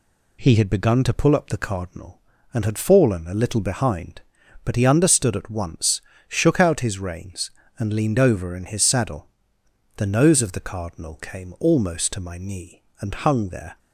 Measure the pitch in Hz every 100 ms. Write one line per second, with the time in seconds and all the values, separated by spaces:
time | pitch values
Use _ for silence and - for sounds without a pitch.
0 | _ _ _ - 139 110 101 104 113 123
1 | 123 - 143 143 - 104 - 92 87 -
2 | - - _ _ _ 120 113 107 - 196
3 | 139 87 82 101 120 113 95 90 135 90
4 | 82 - _ _ _ - - 117 127 151
5 | 175 - 127 98 - 107 87 80 - -
6 | _ _ _ - 165 160 175 151 117 98
7 | 95 82 92 - - _ _ _ 110 107
8 | 107 107 131 101 90 90 92 107 - 131
9 | 107 71 _ _ _ _ _ _ _ -
10 | 101 104 156 156 98 - - 92 85 -
11 | 80 76 - 95 92 90 165 160 92 82
12 | - 107 87 87 95 95 82 _ _ _
13 | 101 - 156 131 98 - 82 - _